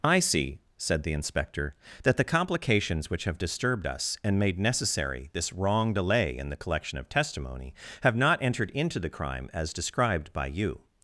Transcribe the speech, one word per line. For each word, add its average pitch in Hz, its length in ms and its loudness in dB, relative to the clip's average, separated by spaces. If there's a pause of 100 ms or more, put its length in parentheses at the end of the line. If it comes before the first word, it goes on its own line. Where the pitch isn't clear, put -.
"I 175 160 6
see," 73 400 2 (180)
said 80 260 0
the 80 100 0
inspector, 73 640 -2 (280)
"that 127 140 6
the 143 60 2
complications 143 840 0
which - 160 -4
have 82 120 -2
disturbed 101 500 -2
us - 380 -4
and 98 160 4
made 95 180 2
necessary 76 760 -2
this 82 180 -4
wrong 104 400 2
delay 95 460 2
in 69 120 -6
the 71 60 -4
collection 76 420 -4
of 64 120 -8
testimony 65 640 -4 (280)
have 120 140 6
not 143 260 4
entered 123 280 0
into 156 280 -2
the 85 120 -2
crime 65 420 -6
as 80 220 -4
described 92 580 0
by 69 140 -2
you. 82 340 -4 (240)